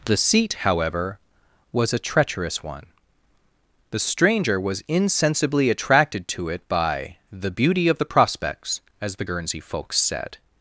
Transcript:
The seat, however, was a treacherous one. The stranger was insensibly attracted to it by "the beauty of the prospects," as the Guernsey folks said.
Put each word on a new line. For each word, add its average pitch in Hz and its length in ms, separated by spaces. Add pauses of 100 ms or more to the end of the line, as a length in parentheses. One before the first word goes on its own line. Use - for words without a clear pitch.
The 107 120
seat, - 440
however, 87 580 (520)
was 117 220
a 120 60
treacherous - 640
one. 71 240 (1040)
The 110 80
stranger 165 600
was 98 280
insensibly 151 840
attracted 113 600
to 87 200
it 87 180
by 80 500 (140)
"the 95 200
beauty 170 360
of 165 120
the 147 80
prospects," - 760 (200)
as 104 140
the 101 100
Guernsey 85 380
folks - 380
said. - 380 (240)